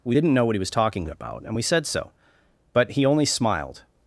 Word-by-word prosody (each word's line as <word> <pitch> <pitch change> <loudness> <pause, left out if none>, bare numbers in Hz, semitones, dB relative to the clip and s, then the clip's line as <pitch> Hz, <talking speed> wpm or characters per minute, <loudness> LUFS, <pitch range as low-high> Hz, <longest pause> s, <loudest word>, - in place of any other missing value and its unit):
We 120 0 -1
didn't 150 +2 +4
know 125 -2 +4
what 115 -2 0
he - - -2
was 95 0 -4
talking 105 -7 -1
about, 80 - -12
and 110 -1 -6
we 115 - -2
said 165 +3 +1
so. - - -4 0.6
But 120 +1 +3
he 140 -1 +1
only 145 +1 +4
smiled. 100 - -1
120 Hz, 235 wpm, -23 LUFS, 105-140 Hz, 0.6 s, didn't